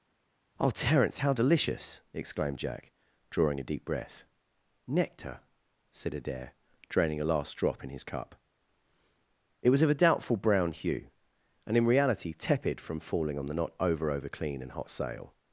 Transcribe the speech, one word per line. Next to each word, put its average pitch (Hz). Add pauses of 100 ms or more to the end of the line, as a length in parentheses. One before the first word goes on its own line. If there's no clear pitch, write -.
(580)
"Oh, 131
Terence, 123
how 139
delicious!" - (120)
exclaimed 73
Jack, 62 (400)
drawing 73
a 65
deep 73
breath. 69 (640)
"Nectar," - (500)
said -
Adair, 64 (360)
draining 78
a 76
last 78
drop 73
in 65
his 69
cup. - (1300)
It 127
was 139
of 151
a 143
doubtful 160
brown 95
hue, 71 (580)
and 113
in 117
reality 120
tepid -
from 78
falling 76
on 69
the 73
not 82
over 80
over 71
clean 71
and 65
hot -
sail. 55 (180)